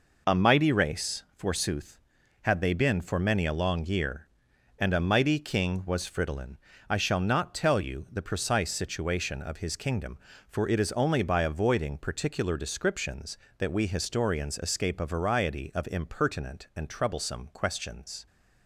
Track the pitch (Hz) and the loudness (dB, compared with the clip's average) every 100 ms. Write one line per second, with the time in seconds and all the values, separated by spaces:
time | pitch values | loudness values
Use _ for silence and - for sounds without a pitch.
0 | _ _ - 92 107 139 156 110 78 85 | _ _ 2 6 6 6 6 4 2 0
1 | - - - _ 101 87 - 73 - - | -6 -8 -12 _ -2 0 0 -2 -6 -20
2 | _ _ _ _ 110 92 90 87 139 92 | _ _ _ _ 0 2 2 2 2 2
3 | - 90 98 107 82 78 90 87 80 98 | 0 0 2 2 2 2 0 0 0 0
4 | 73 67 - _ _ _ _ _ 98 87 | 0 -4 -14 _ _ _ _ _ 2 4
5 | 87 113 135 151 151 104 90 92 92 90 | 4 4 4 2 0 0 2 0 -2 -2
6 | - - 80 69 64 67 - - - 104 | -2 -4 -2 -4 -8 -14 -20 -20 -4 -2
7 | - 95 95 135 - - 160 123 65 65 | 2 2 4 2 0 0 2 2 0 -8
8 | - 101 - 101 - 117 82 - 92 - | -6 -8 -4 -4 0 0 0 -4 -4 -2
9 | 82 90 - 69 78 80 82 - 139 120 | 0 0 -2 -6 -8 -6 -6 -4 -2 -2
10 | 65 62 - - _ - 107 107 101 117 | -4 -12 -20 -20 _ -2 2 2 2 2
11 | 143 151 90 87 80 78 113 117 73 71 | 2 2 2 2 2 2 2 2 0 -4
12 | - - 151 - 92 76 73 - 185 190 | -6 -4 -4 -2 -2 -2 -4 -2 -2 -2
13 | - 65 - - - _ 90 92 104 87 | -8 -8 -12 -14 -18 _ -2 0 0 -2
14 | - 120 113 80 71 - - - 92 87 | -2 0 0 0 -2 -6 -6 -2 -2 -2
15 | 80 85 95 120 87 71 67 - - 90 | -2 -2 0 2 0 -2 -6 -6 -4 -4
16 | 78 - 151 - 65 - - - 78 - | -6 0 0 0 -8 -10 -12 -10 -10 -4
17 | 120 78 - 62 69 - 95 - - 58 | -4 -2 -6 -8 -12 -4 -4 -4 -10 -12
18 | - - - _ _ _ | -14 -16 -16 _ _ _